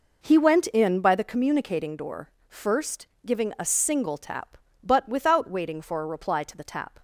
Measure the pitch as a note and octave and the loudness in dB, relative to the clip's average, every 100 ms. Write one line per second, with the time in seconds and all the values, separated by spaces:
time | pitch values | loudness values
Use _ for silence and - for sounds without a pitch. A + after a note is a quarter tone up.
0 | _ _ - D#4 D#4 E4 - A3+ G#3 F#3 | _ _ 4 6 8 4 2 2 2 4
1 | F#3+ F#3+ G#3+ A#3+ C4 D4 - E3 D3+ D#3 | 2 2 0 -2 0 0 -2 -6 -6 -8
2 | D3 E2 - _ _ - G#3 A#3+ D4+ - | -8 -10 -14 _ _ -6 -2 -2 -2 -12
3 | - _ G#3 A3+ G#3+ - - - - D4 | -16 _ -6 -2 -2 -6 -4 -2 0 0
4 | F#3+ D3 - - - - _ _ F#3+ B3+ | -2 -6 -10 -12 -12 -20 _ _ 0 0
5 | A#3 C4 D#4+ E4 - F#3 D#3+ D#3 - D#3+ | 2 -2 2 2 0 -6 -6 -8 -6 -6
6 | D#3 D#3 - D#3 D3+ - - D3+ - _ | -6 -8 -4 -4 -4 -14 -12 -10 -12 _